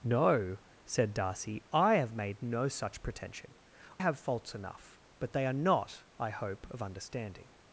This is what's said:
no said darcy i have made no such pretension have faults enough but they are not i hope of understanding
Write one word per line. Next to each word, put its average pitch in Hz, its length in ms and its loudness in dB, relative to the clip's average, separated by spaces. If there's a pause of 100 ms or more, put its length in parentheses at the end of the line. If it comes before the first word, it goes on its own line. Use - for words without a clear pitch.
no 120 540 4 (280)
said 110 280 2
darcy 107 580 -2
i 190 240 6
have 120 200 2
made 104 260 -4
no 120 260 0
such - 360 -4
pretension - 520 -8 (420)
have 170 220 0
faults - 360 -4
enough - 440 -12 (200)
but 127 140 -4
they 135 140 2
are 131 60 2
not 147 520 2 (140)
i 113 120 -2
hope 101 400 -6
of 120 120 -8
understanding 98 680 -8 (240)